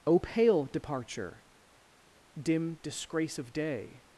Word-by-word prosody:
O 165 +3 +9
pale 225 -4 +5
departure, 135 -4 -6 0.9
dim 160 +1 0
disgrace 160 +1 -3
of 120 -5 -9
day! 155 -2 -4
155 Hz, 100 wpm, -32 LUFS, 145-165 Hz, 0.9 s, O